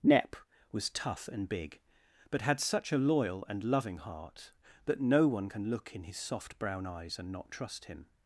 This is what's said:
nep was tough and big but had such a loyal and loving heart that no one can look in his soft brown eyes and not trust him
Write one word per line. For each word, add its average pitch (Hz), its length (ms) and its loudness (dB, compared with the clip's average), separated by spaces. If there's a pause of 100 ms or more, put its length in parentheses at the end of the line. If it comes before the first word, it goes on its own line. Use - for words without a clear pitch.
nep - 320 8 (360)
was 104 200 -4
tough - 380 -6
and 98 200 -4
big 85 320 -6 (500)
but 143 100 0
had 139 200 2
such - 320 0
a 143 60 4
loyal 127 500 2
and 101 160 -4
loving 120 320 0
heart 80 560 -12 (320)
that - 160 0
no 143 260 6
one 101 220 0
can 104 240 -4
look - 240 -6
in 90 100 -8
his 95 120 -12
soft - 420 -8
brown 95 280 -2
eyes 85 320 -8
and 90 120 -8
not 92 200 -8
trust - 340 -8
him 78 220 -12 (180)